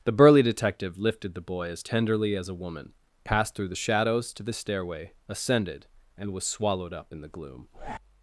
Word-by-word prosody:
The 120 - +1
burly 145 +5 +10
detective 105 -6 -2
lifted 105 -2 -3
the 90 - -10
boy 90 0 -7
as 85 0 -9
tenderly 110 -2 0
as 90 0 -7
a 95 - -8
woman, 85 -4 -12 0.3
passed 110 0 0
through 100 -2 -4
the 90 - -9
shadows 115 +3 0
to - - -13
the 115 - -5
stairway, 95 -5 -6 0.2
ascended, - - -2 0.3
and 100 +1 -8
was 95 - -5
swallowed 95 -5 -2
up - - -12
in 80 - -14
the 75 - -15
gloom. 65 -4 -16
100 Hz, 190 wpm, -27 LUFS, 90-110 Hz, 0.3 s, burly